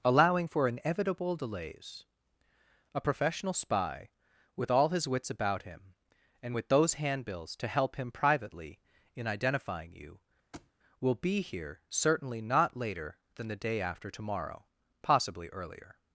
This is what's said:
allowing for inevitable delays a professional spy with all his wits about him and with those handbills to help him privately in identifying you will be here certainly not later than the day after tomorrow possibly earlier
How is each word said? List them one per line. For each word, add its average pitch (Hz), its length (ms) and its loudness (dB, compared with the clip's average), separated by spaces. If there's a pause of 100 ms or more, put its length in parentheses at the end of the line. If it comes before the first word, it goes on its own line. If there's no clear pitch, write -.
allowing 165 440 8
for 143 200 4
inevitable 175 680 0
delays 104 680 -8 (920)
a 147 60 -2
professional 160 520 -2
spy 90 560 -2 (460)
with 127 160 -2
all 139 180 6
his 170 180 -2
wits 127 220 -2
about 101 320 -2
him 95 320 -16 (480)
and 120 160 -4
with 117 140 -4
those 156 260 6
handbills 120 640 -6
to 120 100 -4
help 135 300 0
him 123 160 -6
privately 107 680 0 (380)
in 117 100 -6
identifying 104 640 -2
you 85 300 -16 (800)
will 127 160 2
be 196 240 0
here 80 480 -8
certainly 135 520 0
not 127 360 2
later 90 420 -6 (160)
than 113 140 -8
the 107 80 -6
day 110 240 -2
after 92 300 -6
tomorrow 101 580 -8 (360)
possibly 87 520 2
earlier - 420 -12 (180)